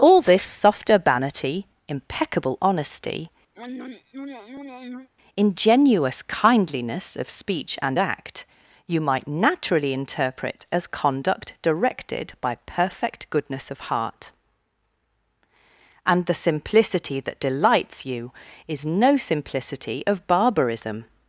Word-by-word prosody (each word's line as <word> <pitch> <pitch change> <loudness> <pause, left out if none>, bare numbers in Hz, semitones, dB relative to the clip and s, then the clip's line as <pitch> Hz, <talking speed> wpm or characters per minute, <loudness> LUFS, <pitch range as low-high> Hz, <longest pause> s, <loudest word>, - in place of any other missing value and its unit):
All 355 +5 +9
this 180 +2 +6
soft 205 +1 +4
urbanity, 160 - +2 0.2
impeccable 145 - -4
honesty, 165 -2 -1 2.1
ingenuous 210 - +4
kindliness 160 - +1
of - - -7
speech - - -3
and - - -1
act, - - -3 0.4
you 165 -2 -1
might 135 -4 -1
naturally 155 - +1
interpret 130 0 -4
as 175 0 0
conduct 140 +5 -2
directed 170 +11 -2
by - - -2
perfect 185 +7 -3
goodness 140 -3 -3
of - - -11
heart. - - -5 1.7
And 180 -1 +3
the 175 - +1
simplicity 165 -2 +1
that - - -9
delights 135 0 +1
you 125 -1 -8 0.4
is 150 -2 -5
no 215 - +4
simplicity 140 - -3
of 200 -3 -1
barbarism. 115 - +1
160 Hz, 100 wpm, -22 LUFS, 135-200 Hz, 2.1 s, All